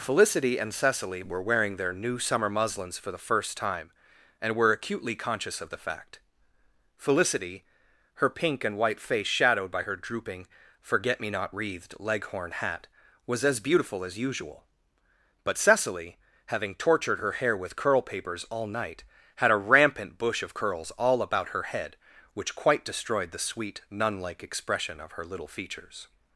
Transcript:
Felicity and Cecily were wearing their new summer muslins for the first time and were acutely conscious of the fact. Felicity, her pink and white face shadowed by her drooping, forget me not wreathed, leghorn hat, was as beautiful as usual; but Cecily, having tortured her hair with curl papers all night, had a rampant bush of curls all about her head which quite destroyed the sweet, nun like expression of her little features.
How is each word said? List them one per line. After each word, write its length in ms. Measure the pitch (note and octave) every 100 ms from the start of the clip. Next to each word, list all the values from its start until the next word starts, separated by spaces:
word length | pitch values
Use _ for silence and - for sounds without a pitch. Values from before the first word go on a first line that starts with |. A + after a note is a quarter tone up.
Felicity 560 | - C#3+ G#3+ F3 C3 B2
and 160 | A2
Cecily 480 | - C3+ B2+ G2 F#2
were 220 | F#2 F2+
wearing 320 | F#2+ A#2 G#2
their 180 | F#2+ F#2
new 240 | F#2 A#2 B2
summer 320 | - A#2+ G#2
muslins 480 | G#2 A2 G2+ F2+ -
for 140 | -
the 80 | F2+
first 360 | - A2 -
time 360 | - G#2+ F2 D2+ _ _ - _ _
and 140 | A2+
were 160 | A2+ A2
acutely 440 | G#2+ - G3+ B2
conscious 460 | G#2+ - G#2+ G#2 -
of 80 | D#2+
the 80 | -
fact. 420 | - D#2+ - - _ _ _ _ _ _ _ _
Felicity, 680 | - C#3+ F3+ C3 F2+ F#2+ _ _ _ _ _
her 140 | - C3+
pink 340 | - E3 C3
and 160 | A2 G2+
white 200 | A2+ G#2
face 280 | - A#2+ G2
shadowed 420 | - C3 G#2+ F#2+
by 140 | F2+
her 120 | G2
drooping, 520 | F#2+ - A#2 A2 F#2 - - - _
forget 420 | - A2 A#2 -
me 80 | G#2+
not 260 | G2+ G2
wreathed, 420 | G2 G#2+ F2+ - -
leghorn 540 | G#2+ G#2+ - G2 F2
hat, 340 | - G2 E2+ - _ _ _ -
was 180 | A#2+
as 140 | C#3 B2
beautiful 460 | A#2 F3 - G2
as 120 | F#2 G2
usual; 500 | C3 B2+ D#2+ C2 _ _ _ _ _ _ _ _
but 160 | - F#2+
Cecily, 600 | - A3 A#2+ F2+ F2 - _ _ -
having 280 | A2 G2+
tortured 440 | F#2+ D#3+ D#3+ - G2
her 140 | G#2
hair 240 | - B2+ G#2
with 200 | F2+ -
curl 260 | C#3+ C3
papers 420 | - G2 F2+ F2 -
all 160 | A2+ G#2+
night, 360 | A2+ F2+ E2 - _ _ -
had 140 | A#2+
a 60 | G#2+
rampant 640 | G2+ C3+ D3 - G2 F2
bush 240 | A#2 G#2+
of 100 | F2+
curls 380 | - G#2 F2 E2 -
all 240 | A#2+ B2+
about 260 | G2 G2+ F2+
her 140 | F#2+
head 340 | - A2 D#2 - _ - _
which 200 | - -
quite 300 | - D#3 D3+
destroyed 460 | - - - A2 F2
the 80 | -
sweet, 420 | - - G#2 - _
nun 320 | G2+ A2 G2+
like 220 | F2+ F2
expression 580 | - - - G2+ - D#2
of 120 | D#2+
her 120 | -
little 240 | E2+ F#2 -
features. 580 | - F2 - - - - _ _